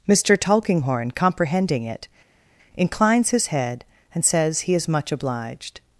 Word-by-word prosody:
Mister 205 0 +5
Tulkinghorn, 170 - 0
comprehending 180 -3 0
it, 115 0 -11 0.7
inclines 215 +6 +2
his 240 -2 +1
head 125 -5 -5 0.3
and 165 -2 +1
says 160 -2 +2
he 180 - -1
is 170 -2 -1
much 150 -3 -2
obliged. 125 -5 -7
165 Hz, 130 wpm, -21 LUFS, 135-190 Hz, 0.7 s, Mister